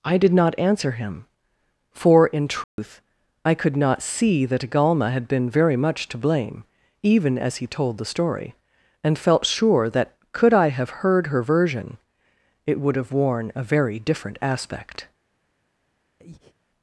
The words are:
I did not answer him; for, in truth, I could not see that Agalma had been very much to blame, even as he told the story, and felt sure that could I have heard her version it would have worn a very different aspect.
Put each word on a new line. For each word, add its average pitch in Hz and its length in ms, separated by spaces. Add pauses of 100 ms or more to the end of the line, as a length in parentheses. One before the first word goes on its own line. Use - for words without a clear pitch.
I 170 140
did 185 160
not 175 240
answer 185 340
him; 110 340 (640)
for, 165 360
in 147 200
truth, - 540 (440)
I 160 80
could 156 240
not 139 240
see 175 440
that 123 180
Agalma 143 480
had 127 160
been 127 220
very 147 260
much 151 340
to - 80
blame, 117 460 (400)
even 185 340
as 123 200
he 123 100
told 123 300
the 110 80
story, - 500 (480)
and 156 140
felt - 280
sure 151 440
that - 260 (160)
could 233 220
I 180 160
have 127 200
heard 185 380
her 135 160
version 139 540 (680)
it - 140
would 139 160
have 131 160
worn 127 440
a 135 80
very 120 360
different 110 420
aspect. - 680 (1800)